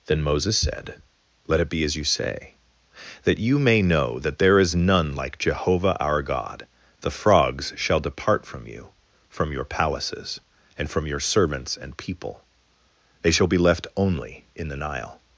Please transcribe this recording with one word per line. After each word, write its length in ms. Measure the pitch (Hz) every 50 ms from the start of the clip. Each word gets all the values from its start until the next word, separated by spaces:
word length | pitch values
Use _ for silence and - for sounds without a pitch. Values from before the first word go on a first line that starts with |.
| _
Then 160 | - - 76
Moses 360 | 73 73 73 76 73 104 113
said, 440 | - - - 53 - - - - - - _ _ _ _ _ _ _ _
"Let 120 | - 80 80
it 100 | 85 -
be 140 | 82 80 78
as 120 | 73 73
you 80 | 80 71
say; 520 | - - - - 60 - - - - _ _ _ _ _ _ _ _ _ - - - - - _
that 140 | 101 85
you 220 | - 104 120 139 147
may 220 | 139 120 113 110
know 380 | 95 90 82 78 67 60 58 65
that 200 | 71 78 73 -
there 200 | 98 95 101 98
is 160 | 95 85 85
none 400 | 87 87 92 95 90 80 73 69
like 260 | 69 69 69 - _
Jehovah 580 | - 82 76 - - 90 92 87 90 95 87 -
our 220 | - 76 76 76
God, 460 | 69 69 67 64 50 50 - - - _ _ _ _ _ _ _
the 100 | - 82
frogs 640 | - - - 107 101 85 69 64 65 67 67 - -
shall 240 | - - - 87 80
depart 460 | 76 80 - - - 107 107 - -
from 220 | - - 67 57
you, 220 | 57 52 60 - - _ _ _ _ _ _ _ _
from 220 | - - 80 76
your 140 | 73 65 67
palaces, 760 | - - - 82 76 69 65 - - - - - - - - _ _ _ _ _ _ _
and 120 | - 76 76
from 180 | - 80 78
your 120 | 76 71 71
servants 580 | - - - 110 92 76 73 65 64 - -
and 200 | - - 71 -
people; 460 | - - - 90 _ - - - - _ _ _ _ _ _ _ _ _ _ _ _ _ _ _ _
they 100 | - 85
shall 160 | 85 - 101
be 100 | 85 92
left 300 | 90 87 87 85 - - - _
only 520 | 95 98 98 87 69 58 - - - _ _ _
in 140 | - 82 76
the 80 | 71
Nile." 440 | 71 73 76 71 64 55 - - - _ _ _